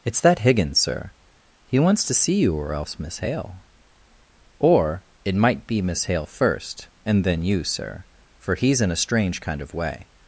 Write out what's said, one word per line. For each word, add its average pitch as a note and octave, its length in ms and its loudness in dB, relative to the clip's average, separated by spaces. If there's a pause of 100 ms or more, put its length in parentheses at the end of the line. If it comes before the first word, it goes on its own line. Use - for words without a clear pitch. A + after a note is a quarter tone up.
"It's - 180 -4
that F3 180 4
Higgins, G#2+ 400 2
sir. - 340 -4 (540)
He - 120 -2
wants F3+ 280 4
to - 80 -4
see F#3+ 260 0
you, G#2 160 2
or D2 180 -4
else D2+ 260 -6
Miss - 200 -10
Hale. F#2 440 -6 (960)
Or F#2 460 2 (220)
it F#2+ 100 0
might A2 320 2
be A2 140 0
Miss F2+ 240 -2
Hale E2+ 200 -2
first, - 640 -2 (180)
and G2+ 180 4
then E2 200 0
you, F#2 200 0
sir; G1+ 420 -8 (320)
for - 180 -2
he's C3 240 2
in G2 120 2
a E2 120 -2
strange G#2 380 0
kind D2 200 -6
of C#2+ 120 -12
way." D#2+ 340 -6 (200)